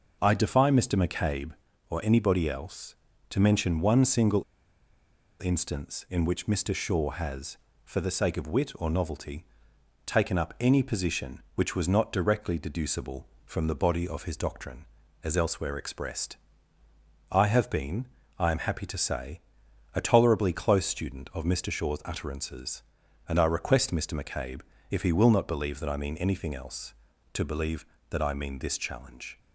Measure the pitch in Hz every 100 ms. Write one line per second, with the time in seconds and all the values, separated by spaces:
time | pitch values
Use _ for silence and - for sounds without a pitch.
0 | _ _ 101 104 107 131 143 135 - 98
1 | 87 - 82 71 73 - _ _ _ 82
2 | 107 113 104 90 78 67 78 - - _
3 | _ _ _ 98 101 104 95 82 95 123
4 | 127 - 110 98 - _ _ _ _ _
5 | _ _ _ _ 92 87 - 71 71 -
6 | - 90 82 87 - 104 - 95 - 87
7 | 73 71 78 69 69 - _ _ - 95
8 | 90 - 95 82 71 104 147 - 82 85
9 | 80 76 - 76 - _ _ _ _ _
10 | - 113 104 90 78 - 123 139 127 101
11 | 90 - 65 64 - - 92 95 85 101
12 | - 98 87 85 - 82 76 82 73 -
13 | 65 67 - - - - 80 73 90 85
14 | 85 80 - - 78 - - 62 - _
15 | _ _ 80 85 82 - 73 71 - -
16 | 69 - - - _ _ _ _ _ _
17 | _ _ _ 92 104 120 - 80 69 98
18 | 127 _ _ - 85 80 - 98 92 -
19 | - 64 65 85 _ _ - _ _ 87
20 | - 120 120 104 98 85 - 101 - -
21 | 73 67 69 90 82 90 - - 78 73
22 | - 80 76 69 - 65 64 - _ _
23 | _ _ - 82 82 82 - 135 - 85
24 | - 78 - - 64 67 - _ _ 92
25 | 92 82 117 104 - 76 73 71 76 71
26 | 73 78 92 95 80 67 67 - - -
27 | _ _ _ - 76 78 80 78 - _
28 | _ 80 73 71 71 67 71 - - 60
29 | 65 - - - _